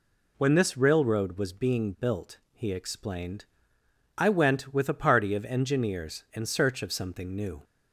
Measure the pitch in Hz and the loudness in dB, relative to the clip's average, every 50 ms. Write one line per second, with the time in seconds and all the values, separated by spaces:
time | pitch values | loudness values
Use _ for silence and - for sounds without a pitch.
0 | _ _ _ _ _ _ _ _ 139 139 147 170 185 - - 127 127 139 156 160 | _ _ _ _ _ _ _ _ 2 4 6 4 4 2 2 4 4 6 6 6
1 | 143 117 107 104 98 90 87 98 101 90 92 - 131 127 127 117 110 104 92 _ | 4 4 2 2 0 -2 -2 -4 -6 -6 -4 -2 -2 0 0 0 -2 -2 -4 _
2 | 123 123 110 85 - - - _ _ _ _ _ 127 104 92 92 - - - - | -2 -2 -2 -2 -6 -12 -20 _ _ _ _ _ -6 -6 -6 -6 -8 -10 -12 -8
3 | - 107 92 87 87 87 95 104 - _ _ _ _ _ _ _ _ _ _ _ | -8 -8 -6 -6 -6 -8 -10 -12 -14 _ _ _ _ _ _ _ _ _ _ _
4 | _ _ _ - 165 208 208 175 151 135 135 131 - 139 139 139 135 - 151 - | _ _ _ 0 0 2 4 4 4 4 4 0 -4 -2 -2 -2 0 0 -4 0
5 | - 156 127 117 104 98 101 104 107 117 127 127 135 127 143 131 120 107 95 90 | 4 4 4 4 4 2 -2 -4 -4 -2 -2 -2 0 0 0 0 0 -2 -4 -6
6 | 80 78 - - _ _ - 113 113 - - - 131 135 127 - 110 92 - - | -8 -10 -12 -14 _ _ -10 -8 -6 -4 0 0 0 0 0 -4 -8 -8 -6 -6
7 | 104 92 90 - 90 92 95 98 104 95 80 67 - _ _ _ _ _ | -6 -8 -8 -8 -10 -8 -6 -6 -6 -6 -8 -12 -16 _ _ _ _ _